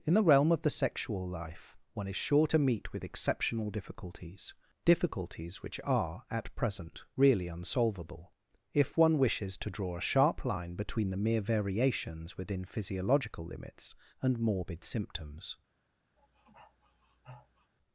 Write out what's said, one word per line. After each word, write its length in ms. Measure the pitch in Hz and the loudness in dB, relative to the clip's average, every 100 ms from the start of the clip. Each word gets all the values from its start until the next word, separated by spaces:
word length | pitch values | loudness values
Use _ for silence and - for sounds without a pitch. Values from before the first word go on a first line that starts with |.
In 120 | - | 2
the 80 | 190 | 4
realm 280 | 185 139 151 | 6 6 6
of 120 | 165 | 4
the 80 | 151 | 4
sexual 560 | - 131 - - 98 92 | 4 4 -2 -4 -4 -4
life 500 | 87 82 82 - - _ | -4 -6 -10 -16 -20 _
one 140 | - 98 | -6 -4
is 80 | |
sure 320 | 98 - 147 | -2 2 4
to 140 | 156 156 | 4 4
meet 340 | 139 113 - | 4 0 -4
with 100 | 101 | -8
exceptional 640 | 92 - - - - 113 107 | -4 0 0 0 -2 -2 -2
difficulties 880 | 101 - - 90 - 82 95 - - _ _ | -4 -8 -10 -10 -10 -14 -8 -10 -10 _ _
difficulties 760 | - 170 170 110 87 - 82 - | 4 4 2 -2 -6 -6 -4 -4
which 200 | - - | -4 -6
are 400 | - 123 82 85 _ | 0 0 0 -6 _
at 240 | 117 - | -6 -6
present 480 | - 113 - 82 - - - | -2 -2 -2 -8 -14 -12 4
really 320 | 139 107 87 | 4 4 -2
unsolvable, 840 | 85 87 123 117 95 80 80 85 _ _ _ _ | -2 0 2 0 -2 -10 -12 -16 _ _ _ _
if 240 | 147 135 - | 0 0 4
one 220 | 160 156 | 4 4
wishes 380 | 131 - 98 - | 2 0 -2 -2
to 140 | 110 | -2
draw 260 | 95 92 87 | -4 -4 -4
a 120 | - | 0
sharp 360 | 131 147 - | 4 4 2
line 320 | 127 92 87 87 | -4 -4 -4 -6
between 340 | 101 - 98 | -4 0 0
the 60 | 92 | 0
mere 240 | 104 113 | 0 0
variations 960 | 104 110 101 98 135 - - 80 85 - | 0 -2 0 0 0 0 -6 -8 -10 -10
within 280 | 92 92 | -6 -6
physiological 800 | 95 - 98 95 95 143 117 - | -4 -2 -2 -2 0 0 0 -8
limits 480 | 85 85 80 - - - - _ | -8 -8 -10 -6 -6 -6 -20 _
and 160 | 131 120 | -2 0
morbid 480 | 113 95 90 85 | 0 0 -4 -2
symptoms. 720 | - 117 95 - 76 76 - - _ _ _ _ _ _ _ _ _ - - _ _ _ _ _ - 127 _ _ _ _ _ | 0 0 -2 -8 -10 -8 -10 -10 _ _ _ _ _ _ _ _ _ -20 -20 _ _ _ _ _ -20 -20 _ _ _ _ _